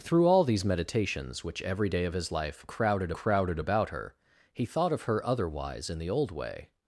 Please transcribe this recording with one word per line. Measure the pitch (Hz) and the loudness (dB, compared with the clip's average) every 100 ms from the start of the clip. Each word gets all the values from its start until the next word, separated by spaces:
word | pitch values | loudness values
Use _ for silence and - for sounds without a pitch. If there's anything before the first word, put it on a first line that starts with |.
Through | - 170 170 | 4 4 8
all | 190 | 6
these | 147 104 | 6 2
meditations | 98 87 82 113 98 - 65 64 | 2 0 0 0 0 -4 -8 -8
which | 85 - | -8 -6
every | - 95 104 | -6 0 0
day | 90 | 0
of | 87 | 0
his | 90 82 | -2 -2
life | 82 76 - | -4 -4 -8
crowded | - - 110 101 90 | -16 0 2 2 0
crowded | 82 113 101 90 80 | -2 2 2 2 -2
about | 78 107 95 | 0 2 0
her, | 69 50 _ _ _ _ | -4 -10 _ _ _ _
he | - | -6
thought | 120 160 175 | -4 0 0
of | 139 | 0
her | - 110 | 0 -2
otherwise | 120 127 87 73 69 60 - | 0 0 -2 -4 -6 -8 -6
in | 82 | -6
the | 85 | -2
old | 123 135 | -2 -2
way. | 76 60 50 - _ | -4 -8 -10 -16 _